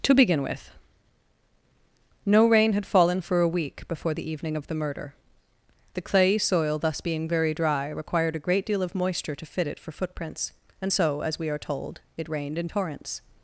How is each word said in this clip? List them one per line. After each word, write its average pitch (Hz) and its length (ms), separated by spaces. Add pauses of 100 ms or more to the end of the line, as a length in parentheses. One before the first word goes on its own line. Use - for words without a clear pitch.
To 277 120
begin 180 260
with: 135 300 (1500)
"No 214 220
rain 220 260
had 202 140
fallen 180 340
for 175 180
a 175 80
week 165 400
before 160 280
the 151 120
evening 156 300
of 151 80
the - 80
murder." 151 420 (760)
The 185 80
clayey 190 380
soil 156 400
thus 156 220
being 160 280
very 160 260
dry 151 360
required 160 460
a 160 40
great 185 260
deal 202 160
of 180 140
moisture 180 400
to 156 100
fit 165 220
it - 120
for - 120
footprints, - 600 (280)
and 190 120
so, 147 320
as 160 160
we 160 100
are 147 80
told, 139 440 (140)
"It 160 140
rained 147 300
in 170 100
torrents." 170 560 (200)